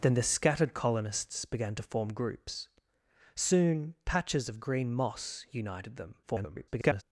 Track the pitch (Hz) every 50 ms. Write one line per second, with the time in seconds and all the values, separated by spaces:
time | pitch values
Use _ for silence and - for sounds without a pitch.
0 | - 135 123 123 120 - - - - 156 143 143 165 - - - - 123 117 110
1 | 107 107 104 - - _ - - - - - 113 113 104 107 - - _ - 113
2 | 107 104 107 120 123 110 - - _ - - - - _ _ _ _ _ _ _
3 | _ _ _ _ - - _ - - - 185 180 175 170 160 156 151 160 165 _
4 | _ - - 180 - - - 143 117 - 107 110 - 139 131 131 127 120 120 123
5 | 131 110 - - - - - - - _ - 120 107 104 92 92 101 113 120 -
6 | 85 80 - _ _ - 127 101 101 76 - - - _ - 113 - 151 139 101
7 | - _